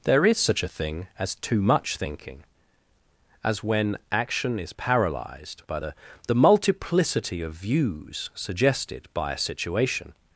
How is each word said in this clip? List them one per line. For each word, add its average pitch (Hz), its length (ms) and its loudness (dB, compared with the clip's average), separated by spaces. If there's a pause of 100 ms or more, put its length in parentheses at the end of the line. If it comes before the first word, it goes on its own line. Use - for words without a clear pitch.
There 139 220 4
is 220 140 4
such - 240 0
a 90 40 -4
thing 80 400 -4 (120)
as 95 160 -4
too - 260 0
much 110 340 2
thinking, 71 480 -8 (1000)
as 110 200 -2
when 107 360 0 (120)
action 120 460 -2
is 87 160 -8
paralyzed 82 960 -2
by 78 140 -4
the 76 160 -8 (320)
the 120 80 2
multiplicity 170 1040 4
of 80 140 -4
views 98 800 -2
suggested 98 800 -2
by 73 180 -2
a 69 60 -6
situation. - 760 -2 (220)